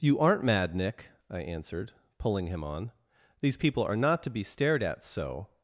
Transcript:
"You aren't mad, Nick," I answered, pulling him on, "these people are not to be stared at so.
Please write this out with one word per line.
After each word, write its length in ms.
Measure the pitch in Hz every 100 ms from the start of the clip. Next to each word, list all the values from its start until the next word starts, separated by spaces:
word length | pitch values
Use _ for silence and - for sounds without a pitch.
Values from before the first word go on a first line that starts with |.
"You 140 | 147 139
aren't 260 | 156 202
mad, 300 | 127 101 90
Nick," 380 | 90 95 - - _ _
I 120 | 90
answered, 520 | 76 82 - 101 107 _ _ _
pulling 300 | 117 101 85
him 160 | 87
on, 280 | 73 76 113 _ _ _ _ _
"these 160 | 143
people 280 | - 156 127
are 160 | 104 107
not 240 | 139 165
to 80 | 139
be 120 | 113
stared 400 | 95 - 143 151
at 220 | 95 67
so. 460 | - - 71 65 95 _